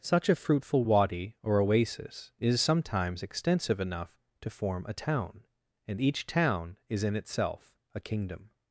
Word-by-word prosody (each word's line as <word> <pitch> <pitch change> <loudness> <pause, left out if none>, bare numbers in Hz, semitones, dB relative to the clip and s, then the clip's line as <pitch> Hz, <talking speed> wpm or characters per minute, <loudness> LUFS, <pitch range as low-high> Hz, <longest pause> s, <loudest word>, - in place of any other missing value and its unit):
Such 175 +2 +2
a 195 - +8
fruitful 145 -3 +2
wadi 100 -3 +2
or 105 -2 +3
oasis 105 +2 0
is 120 +1 +3
sometimes 105 - +1
extensive 115 - 0
enough 85 -3 -6 0.2
to - - -7
form 95 -3 -4
a 110 - -6
town, 120 - -4 0.4
and 105 -1 -5
each 135 +2 +1
town 100 - +1
is 105 -2 -3
in 105 -1 0
itself 110 - -4 0.2
a - - -4
kingdom. 105 -1 -7
110 Hz, 150 wpm, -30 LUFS, 95-135 Hz, 0.4 s, a